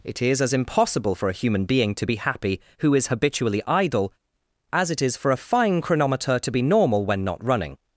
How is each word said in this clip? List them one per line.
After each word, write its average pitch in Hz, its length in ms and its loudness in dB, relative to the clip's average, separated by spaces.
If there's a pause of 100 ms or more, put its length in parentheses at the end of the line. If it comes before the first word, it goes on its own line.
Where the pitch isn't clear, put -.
It - 180 -8
is 127 200 0
as 135 120 0
impossible 127 600 0
for 101 140 -2
a 92 60 -2
human 104 320 0
being 113 300 2
to 107 100 -4
be 110 120 -2
happy 104 440 -4 (200)
who 147 140 2
is 135 140 2
habitually 117 580 0
idle 135 460 0 (600)
as 170 180 -2
it 143 120 -2
is 127 140 0
for 139 160 0
a 127 60 2
fine 208 440 2
chronometer 135 580 0
to 127 120 -4
be 120 100 0
normal 135 440 2
when 98 180 0
not 95 200 -4
running. 95 340 -2 (200)